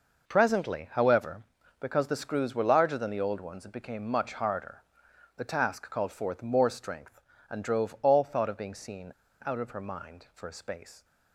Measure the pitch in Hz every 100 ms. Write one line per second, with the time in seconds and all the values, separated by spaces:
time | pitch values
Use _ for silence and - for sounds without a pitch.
0 | _ _ _ 185 226 214 135 78 82 -
1 | 120 117 80 95 - _ _ _ 131 151
2 | 143 147 - 147 131 117 110 143 165 135
3 | 110 104 98 101 87 92 104 120 - 110
4 | 107 123 - - 110 95 - - _ _
5 | _ _ _ - 123 156 117 - - 120
6 | 98 - 101 87 117 127 123 - - 82
7 | 67 _ _ _ _ 107 101 113 110 -
8 | 139 143 139 127 107 101 98 98 - 98
9 | 90 - _ _ 139 120 120 104 98 92
10 | 80 87 - - 87 - - 85 - -
11 | _ _ _